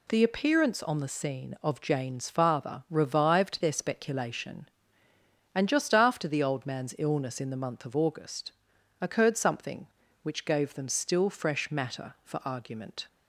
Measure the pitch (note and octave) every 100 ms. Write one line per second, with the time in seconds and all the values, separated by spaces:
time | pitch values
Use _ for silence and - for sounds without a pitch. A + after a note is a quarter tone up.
0 | - A3+ A3+ - D4 D#4+ D4+ - - D3+
1 | C3+ - D3+ C3 C3 B2+ - C3+ - C#3
2 | C3 B2+ - - E3 D3+ - C3 - D#3
3 | C#3+ D#3 D3+ F3 G3 - E3 - - -
4 | - C3+ A#2+ - - - - _ _ _
5 | _ _ _ _ _ F#3 G3 D4 - A3
6 | B3 - D#3+ D3 C#3 C3+ - C3 B2+ -
7 | D3+ D3 C3 - C3+ C3 C3 A#2 B2 C#3
8 | D#3+ - F2 - - _ _ _ _ _
9 | F3+ - A3+ A3+ F3+ D3+ - - - _
10 | _ _ D#3 D3+ - D3 C#3+ - C3 -
11 | - F3+ G3 - D#3+ C#3+ - D3 B2 -
12 | - - - - C3+ B2+ - A2+ G2+ -
13 | - _